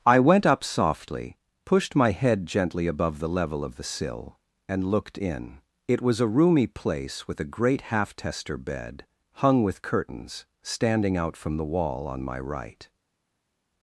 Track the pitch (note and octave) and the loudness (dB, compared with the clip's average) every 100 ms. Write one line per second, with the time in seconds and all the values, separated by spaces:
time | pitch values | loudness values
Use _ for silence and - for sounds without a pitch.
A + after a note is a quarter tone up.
0 | - B2+ C3 G3 F3+ C#3 - - F2 D2+ | 8 8 8 6 6 2 0 0 0 0
1 | - B1 A#1+ - _ _ - F#3+ - D3 | -6 -10 -10 -14 _ _ 0 0 2 2
2 | A#2 F#2 C3 G#2+ E2+ G#2 F2 F2 E2+ D2+ | 2 2 2 2 0 0 0 0 -2 0
3 | E2+ D2 D#2+ F2+ D#2+ D2+ C#2+ - D2+ - | -2 -2 -4 -2 -2 -4 -6 -8 -10 -6
4 | C#2+ A#1 C2 _ _ _ - F#2+ F#2+ G#2 | -6 -8 -14 _ _ _ -6 -4 0 0
5 | - - F#2+ C2+ A#1+ - _ _ - A#2+ | -2 -6 -4 -4 -10 -16 _ _ -2 0
6 | B2 A2 A#2+ A#2 F3 D#3+ A2 - A2+ D2+ | 2 2 2 4 4 4 2 -2 -4 -4
7 | C2+ - - E2+ D2+ D2 A#2+ C3+ - A2 | -6 -10 -10 -8 -8 0 0 0 -2 -2
8 | G2+ - - - - C2+ C2 C2+ A#1 C#2 | -2 -6 -8 -8 -8 -8 -6 -8 -8 -14
9 | - _ _ - C#3 C3 G2+ - - G#2 | -20 _ _ 0 4 4 2 -2 -4 -4
10 | - B1 B1 - - _ - - A#2 A2 | -4 -10 -12 -14 -16 _ -12 -2 0 2
11 | G2+ F#2 E2 - E2 D#2 D#2 F2 D#2+ B1+ | 2 0 -2 -4 -6 -4 -2 -2 -2 -4
12 | C#2+ C2 C2 B1+ C2 C#2+ A1 - - _ | -6 -6 -6 -8 -8 -8 -10 -16 -20 _
13 | _ _ _ _ _ _ _ _ | _ _ _ _ _ _ _ _